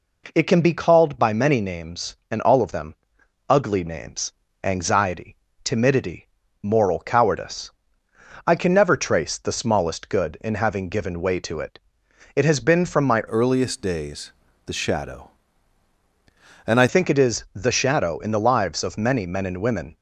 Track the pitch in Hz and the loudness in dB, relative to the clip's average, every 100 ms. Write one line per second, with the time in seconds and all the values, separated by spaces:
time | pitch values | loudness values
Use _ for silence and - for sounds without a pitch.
0 | _ _ - 165 156 175 165 151 - 165 | _ _ -2 -2 2 4 2 0 4 6
1 | 160 135 117 107 139 131 98 85 82 87 | 4 2 0 2 0 0 -2 -8 -12 -12
2 | - - _ 110 - 131 95 87 76 - | -14 -14 _ -2 4 4 2 -6 -10 -16
3 | _ _ _ _ - 143 117 101 85 78 | _ _ _ _ 0 0 2 -2 -4 -10
4 | 58 - - _ _ _ 95 92 87 101 | -12 -12 -12 _ _ _ -4 -4 0 2
5 | 98 85 - _ _ _ - 117 127 131 | 2 -4 -14 _ _ _ -6 2 2 2
6 | 92 82 _ _ _ _ 101 110 98 85 | -2 -12 _ _ _ _ 0 2 2 0
7 | - 120 113 76 53 - - _ _ _ | 0 2 2 0 -6 -12 -16 _ _ _
8 | _ _ - - - 170 180 190 202 - | _ _ -20 -6 0 2 4 4 4 2
9 | - 98 78 - - - 117 107 82 - | 2 0 0 -6 -6 -4 0 0 0 -6
10 | - 101 80 78 110 104 110 101 92 104 | -4 -2 -2 -6 -6 -2 -2 -2 -4 -6
11 | 95 87 92 90 - 80 67 - _ _ | -6 -4 -2 -2 -6 -8 -10 -14 _ _
12 | _ _ - - 143 139 117 170 180 156 | _ _ -4 0 2 2 2 2 2 0
13 | 135 113 - 113 123 131 127 - 98 82 | 2 0 0 0 2 0 -2 -4 -4 -4
14 | 73 76 - _ _ _ - - - 82 | -6 -12 -16 _ _ _ -10 -6 -2 -4
15 | 67 64 - _ _ _ _ _ _ _ | -4 -14 -20 _ _ _ _ _ _ _
16 | _ _ _ _ - - - 117 127 185 | _ _ _ _ -20 -12 0 4 4 2
17 | 180 143 127 110 - 98 120 - 131 143 | 2 2 2 0 -10 -4 -2 0 0 0
18 | 87 78 104 107 113 127 92 - 95 - | -2 -4 -4 0 2 2 0 -4 -6 -2
19 | 113 135 90 95 98 90 113 101 67 - | -2 -2 -2 -4 -4 -4 -4 -4 -8 -16